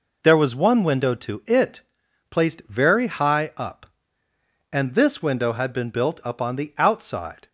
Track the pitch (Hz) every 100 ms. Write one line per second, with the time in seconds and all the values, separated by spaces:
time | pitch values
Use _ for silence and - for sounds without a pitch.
0 | _ _ 156 160 143 123 196 247 170 135
1 | 131 120 - - - 247 220 - _ _
2 | _ _ _ - 165 - - 104 147 214
3 | 240 - 147 151 156 - 113 - - _
4 | _ _ _ _ _ _ _ 139 135 143
5 | 285 - 156 127 120 113 127 123 120 117
6 | 131 160 120 - 120 127 151 - 170 -
7 | - 92 82 - -